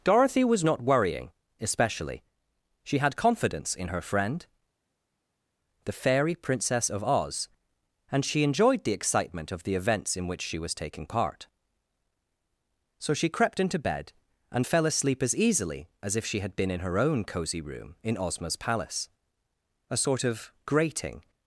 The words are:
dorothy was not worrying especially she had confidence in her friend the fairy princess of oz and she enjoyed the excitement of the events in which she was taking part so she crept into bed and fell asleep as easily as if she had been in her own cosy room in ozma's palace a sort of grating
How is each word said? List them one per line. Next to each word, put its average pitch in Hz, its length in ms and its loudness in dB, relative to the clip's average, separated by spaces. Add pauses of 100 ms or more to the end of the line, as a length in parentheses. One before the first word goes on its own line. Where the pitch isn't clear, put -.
dorothy 254 400 6
was 233 200 4
not 156 180 2
worrying 98 480 4 (300)
especially 104 640 0 (600)
she - 140 -2
had 135 180 2
confidence 117 600 0
in 87 140 -6
her 90 120 -4
friend 101 460 -2 (1400)
the - 80 -4
fairy 143 420 2
princess 120 560 -2
of 101 140 -4
oz 104 440 0 (640)
and 139 140 2
she 151 180 0
enjoyed 190 400 4
the 110 100 0
excitement 90 600 -2
of 90 100 -8
the 95 140 0
events 95 400 0
in 90 100 -4
which 87 160 -6
she - 160 -6
was 82 160 -6
taking 78 320 -8
part 110 400 -4 (1500)
so - 140 -4
she 165 160 0
crept - 320 0
into 185 180 0
bed 76 340 -4 (380)
and 120 160 0
fell 165 220 2
asleep 139 360 0
as 117 140 0
easily 113 540 0 (120)
as 98 140 -4
if 113 80 0
she - 160 -2
had 98 160 -6
been 95 140 0
in 90 100 -2
her 90 180 -2
own 127 280 2
cosy 85 340 -4
room 69 420 -12
in 113 140 -2
ozma's 87 400 -4
palace - 540 -6 (800)
a 123 80 -2
sort 131 260 0
of 117 280 -4 (120)
grating 143 580 -2 (240)